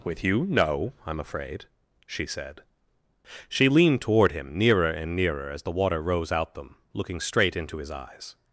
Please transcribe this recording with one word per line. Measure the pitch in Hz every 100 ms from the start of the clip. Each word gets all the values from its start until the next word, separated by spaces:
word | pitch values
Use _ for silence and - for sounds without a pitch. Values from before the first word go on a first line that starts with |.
"With | 90 80
you | 95 104
no, | 190 170 80 71 104 -
I'm | - 78
afraid," | 76 76 67 73 - _ _ _
she | - -
said. | 76 - 71 73 _ _ _ _ _ _ - - -
She | - 135
leaned | 147 170 127
toward | - 110 95
him, | 76 67 80
nearer | 117 101 82
and | 80 80
nearer, | 87 90 73 69
as | 73
the | -
water | 87 95 82
rose | 82 87 82
out | 82 80
them, | - 71 - _
looking | 98 - 87
straight | - 120 95
into | 87 76 80
his | 71
eyes. | 71 65 - - - _